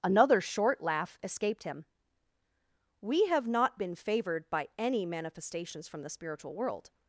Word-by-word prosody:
Another 210 +4 +8
short 220 +8 +2
laugh 160 +1 -1
escaped 210 +3 -2
him. - - -8 1.2
"We 305 - +3
have 310 -9 +2
not 235 +2 +3
been 180 -4 -4
favored 170 -5 -2
by 155 -3 -2
any 230 -4 0
manifestations 165 0 -7
from 155 -3 -11
the 145 - -10
spiritual 155 -1 -9
world. - - -4
185 Hz, 145 wpm, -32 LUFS, 165-230 Hz, 1.2 s, Another